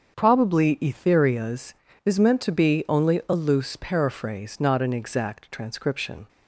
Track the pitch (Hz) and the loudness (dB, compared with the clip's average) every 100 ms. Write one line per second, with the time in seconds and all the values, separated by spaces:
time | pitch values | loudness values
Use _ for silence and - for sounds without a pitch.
0 | _ - 214 254 226 165 156 143 151 - | _ 0 4 4 4 4 2 2 -4 -2
1 | 180 170 139 120 113 123 - _ _ _ | 2 4 4 0 -4 -8 -12 _ _ _
2 | - 190 214 254 - 170 160 151 - 151 | -2 2 4 4 0 2 2 2 0 2
3 | 160 175 - 185 147 139 135 - - 180 | 2 0 0 -2 2 0 0 -12 -4 -2
4 | 139 - 110 101 104 - 143 131 127 120 | -2 -4 -8 -8 -12 -2 0 0 0 -4
5 | 110 127 107 104 _ - 110 - 147 131 | -4 -4 -4 -8 _ -12 -12 -6 -6 -6
6 | - 82 104 _ | -10 -12 -18 _